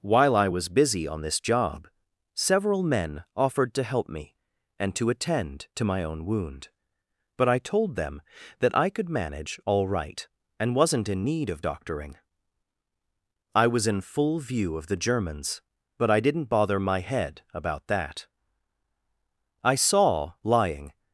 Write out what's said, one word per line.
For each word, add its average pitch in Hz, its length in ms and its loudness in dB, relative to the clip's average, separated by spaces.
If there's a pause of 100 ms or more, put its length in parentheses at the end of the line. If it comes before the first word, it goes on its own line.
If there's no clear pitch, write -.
While 120 340 4
I 101 140 6
was 87 220 -2
busy 104 360 2
on 78 140 -6
this 76 220 -4
job, 92 460 -2 (460)
several 196 480 0
men 85 440 -2 (100)
offered 131 380 0
to 135 100 -2
help 117 240 -2
me - 260 -12 (460)
and 98 160 -2
to 113 140 0
attend 110 680 -4
to 120 80 -2
my 95 200 0
own 80 220 -6
wound; 85 440 -4 (680)
but 123 140 2
I 123 80 2
told 202 380 -2
them 73 260 -6 (380)
that - 160 2
I 165 140 4
could 190 200 -6
manage 78 560 -6
all 101 220 2
right, 80 380 -4 (320)
and 120 160 0
wasn't 131 360 2
in 98 180 -2
need 151 240 -2
of 78 140 -8
doctoring. 73 560 -6 (1400)
I 113 140 6
was 117 180 2
in 101 140 0
full 151 400 -2
view 110 360 -4
of 78 120 -8
the 98 80 0
Germans, 87 680 -4 (340)
but 113 140 2
I 107 80 6
didn't 143 320 0
bother 104 300 2
my 95 180 0
head 90 440 -4 (100)
about 80 340 -6
that. 87 400 -4 (1400)
I 131 140 2
saw, 117 560 2 (100)
lying 87 520 0 (200)